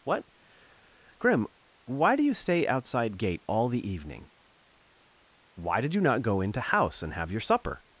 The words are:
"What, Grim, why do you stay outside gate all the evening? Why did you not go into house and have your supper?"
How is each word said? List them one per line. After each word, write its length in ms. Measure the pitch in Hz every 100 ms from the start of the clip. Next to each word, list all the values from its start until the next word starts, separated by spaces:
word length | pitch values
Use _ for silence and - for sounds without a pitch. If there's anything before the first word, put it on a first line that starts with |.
"What, 220 | - 175 - _ - - - - - - - -
Grim, 280 | 247 180 104 _ _ _
why 300 | - 135 170
do 80 | 277
you 100 | 294
stay 340 | 233 - 175 -
outside 500 | 131 - 127 117 98
gate 260 | 104 87 -
all 200 | 107 123
the 200 | 120 104
evening? 440 | 90 73 58 - _ _ _ _ _ _ _ _ _ _ _ _
Why 260 | - 85 92
did 120 | 139
you 80 | 196
not 200 | 165 117
go 200 | 117 98
into 200 | 95 113
house 420 | - 208 101 -
and 100 | 82
have 180 | 78 82
your 100 | 104
supper?" 420 | - 233 - 67 _ _